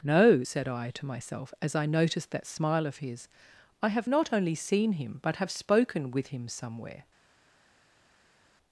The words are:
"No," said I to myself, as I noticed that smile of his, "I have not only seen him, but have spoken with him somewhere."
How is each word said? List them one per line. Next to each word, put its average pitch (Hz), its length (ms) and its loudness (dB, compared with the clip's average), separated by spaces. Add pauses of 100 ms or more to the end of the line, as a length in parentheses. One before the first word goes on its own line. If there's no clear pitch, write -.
"No," 156 400 6
said 135 280 -4
I 120 220 -6
to - 140 -10
myself, 123 560 -8
as 156 140 -2
I 151 100 2
noticed 160 460 2
that - 160 -6
smile 156 400 0
of 135 120 -8
his, 120 280 -10 (560)
"I 214 60 2
have 214 180 0
not 294 260 2
only 185 220 2
seen 208 400 0
him, 135 300 -6
but 160 140 0
have 185 120 -2
spoken 190 640 0
with 131 160 -2
him 120 200 -8
somewhere." 117 580 -12 (1700)